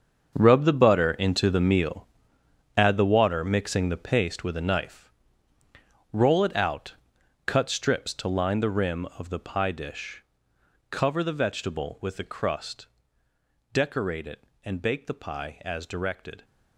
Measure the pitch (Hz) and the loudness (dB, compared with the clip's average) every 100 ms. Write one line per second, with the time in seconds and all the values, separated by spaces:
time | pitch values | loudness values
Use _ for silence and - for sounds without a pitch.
0 | _ _ _ - 113 131 151 139 123 95 | _ _ _ 4 6 8 4 6 6 6
1 | 82 78 95 90 101 92 90 95 80 95 | 2 2 0 2 2 4 4 4 2 -6
2 | _ _ _ _ _ _ _ - 104 101 | _ _ _ _ _ _ _ 2 4 4
3 | 101 110 107 85 87 101 - 101 90 85 | 2 4 4 0 0 0 0 -2 0 -4
4 | - 127 87 - 90 82 87 90 73 - | 0 0 0 -4 -6 -4 -2 -2 -4 -18
5 | _ _ _ _ _ _ _ - _ _ | _ _ _ _ _ _ _ -20 _ _
6 | _ 107 127 165 196 - 90 73 - - | _ 2 4 4 0 0 -2 -4 -14 -20
7 | _ _ _ _ - 135 127 - - 120 | _ _ _ _ -2 0 0 -2 0 -2
8 | - - 95 92 90 104 110 101 92 85 | -4 -6 -4 0 0 0 0 0 0 -2
9 | 90 - 90 90 - 98 95 82 73 - | -8 -12 -8 -8 -6 -4 -4 -4 -10 -12
10 | - - _ _ _ _ _ _ _ - | -16 -18 _ _ _ _ _ _ _ -2
11 | 139 156 165 151 110 - 95 78 73 - | -2 0 -4 -2 -2 -2 -6 -6 -8 -8
12 | 95 - - - 98 76 - - - _ | -8 -8 -12 -4 -2 -2 -8 -16 -20 _
13 | _ _ _ _ _ _ _ 135 147 139 | _ _ _ _ _ _ _ -2 -2 -2
14 | 95 80 76 73 _ _ 107 92 98 139 | -4 -6 -10 -16 _ _ -10 -4 -4 -4
15 | - - - 73 73 76 92 82 82 87 | -8 -10 -10 -8 -10 -10 -8 -8 -8 -6
16 | 95 - - - _ _ _ | -6 -6 -14 -18 _ _ _